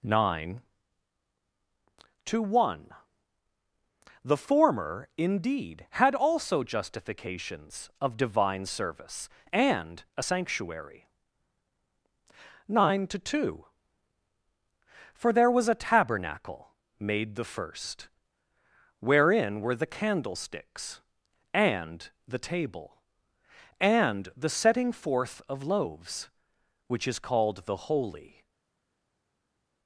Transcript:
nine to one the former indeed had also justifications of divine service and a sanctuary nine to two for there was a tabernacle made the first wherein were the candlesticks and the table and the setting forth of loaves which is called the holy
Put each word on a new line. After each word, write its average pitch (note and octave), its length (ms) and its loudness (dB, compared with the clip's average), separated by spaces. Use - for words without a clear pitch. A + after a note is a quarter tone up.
nine G2 600 0
to A3+ 160 0
one G3 500 0
the C#3 120 4
former C3+ 800 2
indeed F3 760 -2
had C4+ 240 4
also C4+ 480 0
justifications F#2 1400 -8
of B2+ 180 -2
divine G2 480 2
service - 640 -8
and A#2 500 0
a - 60 -4
sanctuary E2+ 840 -6
nine G3 400 4
to G3 100 -6
two C#3+ 460 -4
for A#3 200 0
there A#3+ 180 6
was A#3+ 160 2
a A#3 140 0
tabernacle G2 920 0
made G#2 340 -2
the A#2+ 100 -4
first - 640 -10
wherein C#3+ 600 4
were A#2+ 140 -2
the C3+ 120 -2
candlesticks - 1120 -6
and F2+ 560 0
the B2 120 -6
table D3+ 640 -8
and F3+ 560 2
the C#3+ 120 -2
setting A#3 440 2
forth B2+ 560 -2
of C#3 160 -6
loaves A2 640 -4
which A#2+ 180 -2
is A#2+ 140 -4
called A2 460 0
the G2+ 260 -4
holy G2 540 -4